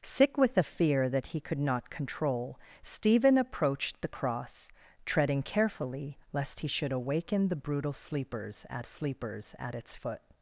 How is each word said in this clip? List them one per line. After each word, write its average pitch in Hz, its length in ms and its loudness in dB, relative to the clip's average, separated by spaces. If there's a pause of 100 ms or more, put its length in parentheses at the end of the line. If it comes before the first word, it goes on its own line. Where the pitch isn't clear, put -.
Sick - 320 4
with 269 220 4
a 175 60 4
fear 139 460 2
that 131 180 0
he 160 120 -6
could 147 200 -4
not 135 320 -2
control, 131 680 -4 (220)
Stephen 240 560 4
approached - 640 0
the - 60 -2
cross, - 640 -4 (340)
treading 139 380 2
carefully 147 760 -2 (160)
lest 139 280 -2
he 156 60 -2
should 143 240 -2
awaken 156 580 0
the 175 60 0
brutal 143 380 -2
sleepers 117 760 -4
at 123 200 -8
sleepers 117 720 -6
at 123 200 -8
its - 200 -10
foot. - 280 -6 (200)